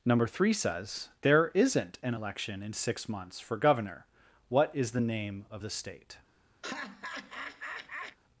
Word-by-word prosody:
'Number 120 -1 +5
Three 190 - +3
says 100 - -2
there 150 +4 +7
isn't 200 - +3
an 125 -1 -1
election 100 -2 -6
in 105 - -7
six 115 +3 -2
months 95 -3 -7
for - - -5
governor. 125 -9 +3 0.4
What 140 +5 +5
is 130 -6 0
the 125 0 +1
name 105 -3 -2
of 110 -2 -12
the 110 - -7
state?' - - -8
115 Hz, 135 wpm, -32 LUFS, 100-140 Hz, 0.4 s, there